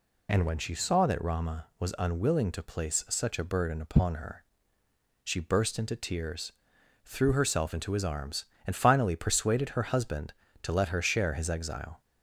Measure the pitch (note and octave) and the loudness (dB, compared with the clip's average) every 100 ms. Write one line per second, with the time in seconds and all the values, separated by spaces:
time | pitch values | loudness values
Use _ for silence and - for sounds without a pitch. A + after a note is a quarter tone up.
0 | _ _ - G2 E2 D#2 - E2 - F3+ | _ _ 0 2 2 0 -4 -6 2 4
1 | F3 F2+ E2+ E2 E2 D#2+ - _ F2+ - | 4 2 0 -2 -2 -6 -10 _ -4 -2
2 | F2+ E2+ A#2 E3 G2+ - - - D#2+ - | -2 2 2 2 0 -2 -8 -6 -2 -4
3 | - - A#2+ - F2 F#2 E2+ D#2+ D#2 - | -4 -4 -2 -4 -2 0 0 -2 4 4
4 | F2+ D#2+ - - _ _ _ _ _ _ | 4 -2 -8 -14 _ _ _ _ _ _
5 | _ _ - F2+ D#2+ F#2+ A2 - A2 - | _ _ -6 -6 2 2 2 -2 -4 -6
6 | - E2+ D#2+ D#2 - _ _ _ _ _ | -4 -4 -4 -6 -10 _ _ _ _ _
7 | - - C3+ C3+ C3+ - D#2+ E2+ - G2+ | -16 2 2 4 2 0 0 -2 -2 -2
8 | F#2+ D2 C#2 - - _ - - B2 C3+ | 0 -2 -4 -8 -10 _ -6 4 6 6
9 | G#2+ E2+ - - G#2+ A#2 C#3 - A2 C3 | 4 0 0 0 2 0 0 -4 0 -2
10 | A#2 D2+ - - _ - - E2+ F#2 F2 | 0 -6 -6 -14 _ -10 -2 0 2 0
11 | - A#2 F2+ C#2+ E2 E2 D#2+ - C#2+ E2+ | 0 2 0 0 -2 -2 -4 -8 -10 -14
12 | _ _ | _ _